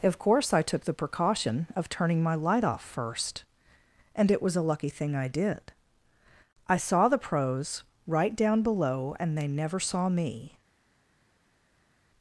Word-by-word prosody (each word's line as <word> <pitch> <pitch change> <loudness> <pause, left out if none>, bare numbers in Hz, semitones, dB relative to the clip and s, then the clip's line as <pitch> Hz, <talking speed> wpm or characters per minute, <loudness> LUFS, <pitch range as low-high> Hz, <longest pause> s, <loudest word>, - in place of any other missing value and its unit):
Of 185 -2 +3
course 225 +9 +3
I 160 - +5
took - - -3
the 165 - -1
precaution 165 - -1
of 180 -3 -3
turning 170 -2 +1
my 165 0 +2
light 180 +9 +2
off - - 0
first, 115 -2 -5 0.7
and 210 -1 +4
it 200 - +3
was 185 -2 0
a 180 - +2
lucky 150 -3 -1
thing 145 0 -4
I 135 -1 -2
did. 165 +11 -2 1.1
I 185 - +4
saw 185 +5 +4
the 280 - +3
pros. 140 - -2 0.2
right 175 +7 +1
down 220 -1 +3
below, 150 - -1
and 165 -3 -2
they 150 -1 -2
never 155 +6 -2
saw 185 0 0
me. 150 -7 -3
165 Hz, 155 wpm, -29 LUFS, 145-190 Hz, 1.1 s, I